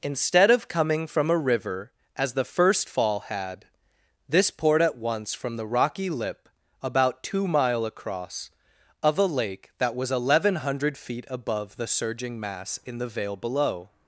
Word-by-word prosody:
Instead 145 - +5
of 240 0 +6
coming 160 -1 +1
from 155 0 0
a 170 - +5
river, 115 - -1 0.2
as 135 -2 -1
the 130 0 +1
first 185 +8 +3
fall 105 -2 0
had, 95 -3 -7 0.6
this 185 +5 +5
poured 155 0 +3
at 165 -5 +3
once 115 -3 -4
from 120 -2 -6
the 110 -1 -6
rocky 145 - +1
lip, 165 - -5 0.3
about 130 0 +1
two 195 +5 -2
mile 125 -8 +2
across, 90 -5 -7 0.5
of 150 +4 +3
a 200 - +6
lake 120 - -3
that 125 -2 0
was 130 +1 -3
eleven 145 +10 +3
hundred 140 0 -2
feet 120 -2 -9
above 110 -5 -5
the 120 - -5
surging 115 +1 -2
mass 100 -2 -6
in 125 -2 -9
the 125 0 -4
vale 100 -3 -5
below. 115 -4 -2
125 Hz, 165 wpm, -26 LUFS, 110-155 Hz, 0.6 s, of